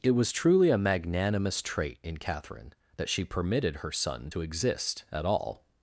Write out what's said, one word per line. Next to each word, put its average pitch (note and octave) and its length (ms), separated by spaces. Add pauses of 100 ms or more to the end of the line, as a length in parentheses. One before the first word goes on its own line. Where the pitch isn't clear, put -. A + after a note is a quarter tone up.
It B2+ 120
was A#2+ 160
truly F3+ 400
a A2+ 80
magnanimous G2 800
trait - 400
in D#2+ 160
Catherine C2 560 (240)
that - 120
she - 140
permitted F2+ 540
her D2+ 140
son C2 400
to E2+ 120
exist E2 680
at D2+ 140
all! F2+ 400 (180)